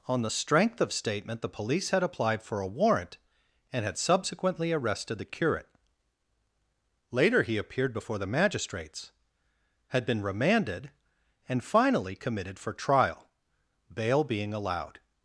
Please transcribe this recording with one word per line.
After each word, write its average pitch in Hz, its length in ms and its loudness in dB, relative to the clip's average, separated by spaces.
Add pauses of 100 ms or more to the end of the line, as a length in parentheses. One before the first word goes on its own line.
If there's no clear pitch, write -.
On 127 140 0
the 110 100 -2
strength 196 500 2
of 170 120 2
statement 113 520 -4
the 113 80 -4
police 135 400 -2
had 190 140 4
applied 110 380 0
for 104 180 -4
a 95 80 -4
warrant, 131 500 0 (540)
and 120 120 -2
had 104 140 -4
subsequently 175 720 0
arrested 117 480 -2
the 98 80 -8
curate. 131 420 0 (1400)
Later 123 320 4
he 107 140 0
appeared 127 360 -2
before 107 240 -6
the 98 100 -4
magistrates, 110 840 -4 (800)
had 123 160 0
been 113 160 0
remanded, 117 720 0 (560)
and 127 160 -2
finally 208 520 2
committed 98 440 -6
for 107 140 -6
trial, 123 560 2 (640)
bail 120 320 2
being 104 300 -2
allowed. 90 460 -4 (240)